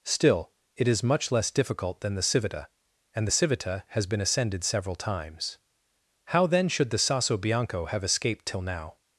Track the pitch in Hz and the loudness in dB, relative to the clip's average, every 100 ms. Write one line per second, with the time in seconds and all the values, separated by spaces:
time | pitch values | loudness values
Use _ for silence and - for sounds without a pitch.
0 | - - 156 92 - _ _ - 123 107 | -4 4 4 4 -2 _ _ 0 2 2
1 | 120 147 - 120 - - 123 110 92 - | 2 0 2 0 2 0 0 -2 -4 -4
2 | 104 98 - 131 104 73 73 _ _ _ | -4 -2 2 2 0 -6 -12 _ _ _
3 | _ - 104 - 165 123 92 95 - 117 | _ -2 0 2 2 0 -2 -6 -4 -4
4 | 92 104 95 - 113 95 - 107 95 90 | -2 -2 0 0 -2 -2 -2 -2 -4 -6
5 | - 92 78 80 - - _ _ _ _ | -4 -4 -6 -8 -10 -10 _ _ _ _
6 | _ _ - 170 180 180 185 - 127 107 | _ _ 0 2 4 4 2 0 0 2
7 | - 131 - 110 107 117 120 87 80 107 | 0 0 0 0 2 0 0 -4 -4 -4
8 | 95 - 120 107 - 98 92 87 78 - | -2 0 0 -2 -6 -6 -4 -6 -8 -14
9 | _ | _